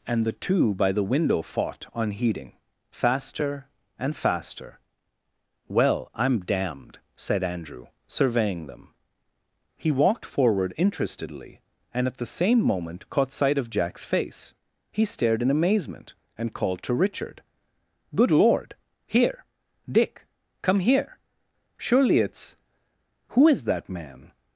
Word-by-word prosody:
And 115 -1 +1
the 115 - +1
two 170 - +1
by 95 0 +2
the 100 +1 0
window 130 - +2
fought - - -5
unheeding, 110 - -2 0.4
faster 140 +2 -1 0.3
and 140 +4 -2
faster. 85 -2 -3 0.9
"Well, - - +2
I'm 125 0 +1
damned!" 90 -7 -4 0.2
said 100 -2 -1
Andrew, 85 -8 -6 0.2
surveying 105 - 0
them. - - -17 0.8
He 160 - 0
walked 150 - +2
forward 100 -9 +1
interestedly, 195 +5 -2 0.3
and 125 +1 0
at 130 - -5
the 120 - -4
same 205 - +3
moment 90 - -2
caught 135 -2 0
sight 140 +1 +1
of 125 -4 -1
Jack's 90 -6 -2
face. - - -3 0.4
He 220 +2 +2
stared 120 - +1
in 125 +3 +3
amazement, 175 +5 0 0.2
and 115 0 -4
called 90 -1 -2
to 125 - -1
Richard. 190 +10 -1 0.7
"Good - - +4
Lord! - - +4 0.3
Here! - - +2 0.4
Dick! - - +1 0.4
Come 190 +1 +3
here! 260 +9 +2 0.6
Surely 260 +1 +4
it's, - - -3 0.7
who 275 +6 +7
is 305 - +4
that - - -2
man?" 85 -7 -11
120 Hz, 125 wpm, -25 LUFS, 95-155 Hz, 0.9 s, who